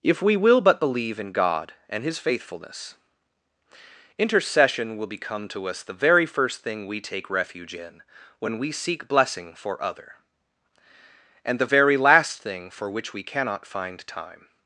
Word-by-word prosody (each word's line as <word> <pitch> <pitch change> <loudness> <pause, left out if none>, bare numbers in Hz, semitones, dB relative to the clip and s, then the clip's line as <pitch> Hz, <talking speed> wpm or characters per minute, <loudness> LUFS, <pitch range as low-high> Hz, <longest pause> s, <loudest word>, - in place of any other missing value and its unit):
If 170 - +2
we 210 +2 +4
will 230 +5 +6
but 195 - +6
believe 120 -6 -2
in 100 -2 -9
God - - -1
and 105 +2 -6
His 160 +1 -4
faithfulness, 120 -6 -6 1.2
intercession 110 -2 +2
will 110 0 -6
become 105 0 -9
to 95 - -8
us 90 - -7
the - - -12
very 170 - +5
first 130 -5 -2
thing 105 -2 -8
we 105 +1 -7
take - - -9
refuge 85 -1 -4
in 85 -1 -14 0.4
when 110 - -5
we 140 +5 -4
seek 165 +2 -5
blessing 130 -12 +1
for - - -8
other, - - -8 1.3
and 125 +1 -3
the 130 - +2
very 140 +2 +5
last 140 +3 +6
thing 90 -1 -9
for 100 +2 -9
which 115 +2 -7
we 100 - -9
cannot 130 -6 -4
find 95 -2 -9
time. - - -13
115 Hz, 165 wpm, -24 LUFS, 100-145 Hz, 1.3 s, will